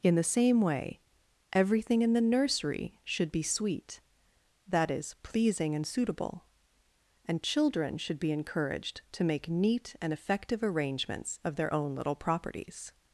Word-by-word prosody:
In 180 -3 +7
the 165 - +4
same 240 +5 +5
way, 155 -10 -1 0.5
everything 220 +5 +4
in 230 0 +4
the 235 - +5
nursery 230 - +1
should 175 -6 -1
be' 160 -1 -1
sweet' 210 +6 -2 0.7
that 165 -4 +2
is, 150 +2 -4
pleasing 200 -9 +1
and 150 0 -2
suitable; 245 +11 -3 0.8
and 165 -1 -2
children 275 - +1
should 160 -2 -4
be 160 - 0
encouraged 150 -1 -3
to - - -2
make 155 -2 0
neat 210 +8 +1
and 165 -2 -1
effective 200 +8 -2
arrangements 150 -10 -2
of 170 -4 -3
their 155 -2 -1
own 145 -2 -1
little 145 +1 -2
properties. 165 +3 -5
170 Hz, 145 wpm, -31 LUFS, 155-225 Hz, 0.8 s, In